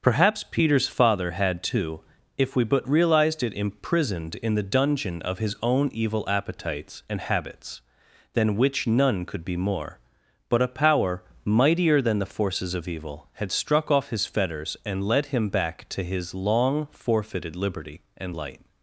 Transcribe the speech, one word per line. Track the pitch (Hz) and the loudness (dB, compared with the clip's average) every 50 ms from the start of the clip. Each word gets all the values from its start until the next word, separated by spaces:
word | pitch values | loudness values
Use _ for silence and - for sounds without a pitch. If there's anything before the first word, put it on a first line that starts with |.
Perhaps | - 127 110 127 170 208 220 - - _ | 2 2 4 4 2 2 2 -2 -12 _
Peter's | - - 165 151 147 131 - | 0 2 2 4 4 2 2
father | - - - 127 113 107 90 90 87 | 0 2 4 4 4 4 2 0 -4
had | 82 90 98 92 90 87 | 0 0 0 0 0 -2
too, | - - - 110 87 80 80 78 - - _ _ _ _ _ | -4 -2 0 0 0 -2 -4 -8 -12 -20 _ _ _ _ _
if | - 135 131 - | -2 -2 0 2
we | 131 117 | 0 2
but | 107 139 131 - 127 | 2 2 0 2 2
realized | 143 160 175 165 160 151 151 160 156 - 123 | 2 2 4 4 4 4 4 2 0 -2 -4
it | 113 - | -4 -2
imprisoned | 98 104 104 - _ - - 170 170 151 117 98 82 80 82 - | -2 -2 -4 -4 _ -4 0 0 0 2 0 -2 -4 -4 -6 -8
in | - - 113 107 | -4 -2 0 0
the | 107 101 98 | 0 0 2
dungeon | 113 131 139 147 147 139 - 98 85 85 | 0 2 2 2 0 0 -2 -4 -4 -4
of | - 90 98 | -4 -4 -4
his | - 110 104 101 - | -2 -2 -4 -2 -2
own | - 120 127 135 143 139 - | 0 2 2 2 2 0 0
evil | 113 113 107 107 107 - | -2 -2 0 0 -2 -2
appetites | - 101 101 - - 98 - - 82 76 73 - - - - _ | 0 -2 -2 -2 -4 -10 -6 -6 -4 -4 -4 -8 -12 -18 -20 _
and | - 107 95 | -6 -6 -6
habits, | - - 107 90 78 78 - _ - - - - _ _ _ _ _ _ _ _ _ _ _ | -2 0 0 0 -2 -4 -14 _ -16 -16 -16 -16 _ _ _ _ _ _ _ _ _ _ _
than | 117 110 110 101 | 2 2 2 4
which | 104 127 139 139 - - | 4 2 2 2 0 0
none | 113 110 123 139 135 110 90 87 | 2 2 2 2 2 0 -2 -4
could | - - 87 85 | -6 -8 -8 -4
be | 92 90 | -4 -2
more. | 87 92 101 98 82 73 - - _ _ _ _ _ _ _ _ _ _ _ | 0 0 0 -2 -2 -4 -8 -12 _ _ _ _ _ _ _ _ _ _ _
But | - 117 127 | 2 2 2
a | |
Power, | 123 - - 147 156 156 131 104 92 90 90 - - - - _ | 0 0 2 2 4 4 4 2 0 -2 -4 -6 -18 -20 -6 _
mightier | 104 107 113 131 151 165 165 180 160 151 143 | 2 4 4 6 4 4 4 4 4 4 4
than | 120 117 107 | 4 2 2
the | 101 98 - | 2 -2 -4
forces | - - 104 98 90 - 95 90 87 | -2 -2 0 0 0 -2 -4 -4 -4
of | 90 82 | -4 -4
evil, | 90 85 78 76 76 73 76 - _ _ | -4 -6 -6 -6 -8 -10 -10 -14 _ _
had | - 107 95 | -8 -6 -4
struck | - - - - 147 151 151 - | -4 -6 -2 2 0 0 2 2
off | 147 139 131 - | 2 2 2 0
his | 117 104 - | -4 -4 -4
fetters | - - 107 98 85 80 76 78 - - - _ | -2 0 -2 0 0 -2 -6 -8 -8 -10 -8 _
and | 104 95 95 98 | -6 -4 -2 0
led | 101 117 143 139 | 0 0 0 0
him | - - 123 110 101 | 0 -2 -2 0 0
back | 95 98 85 80 - - - _ | 0 0 0 -2 -4 -8 -14 _
to | - - 90 | -6 -6 -4
his | 85 95 92 90 - - | -2 -2 -4 -4 -6 -6
long | 95 95 101 110 117 123 131 143 151 151 | -2 0 2 2 4 2 2 0 -2 -4
forfeited | 143 - - - - 113 110 104 - - 90 76 82 80 | -6 -12 -8 -2 0 0 0 0 -2 -6 -6 -6 -6 -4
liberty | 87 95 98 90 85 73 73 76 - _ _ _ | -2 -2 -2 -2 -4 -10 -10 -14 -14 _ _ _
and | - 95 92 85 | -10 -8 -6 -6
light. | 82 76 67 64 - - _ _ _ | -6 -6 -8 -10 -14 -20 _ _ _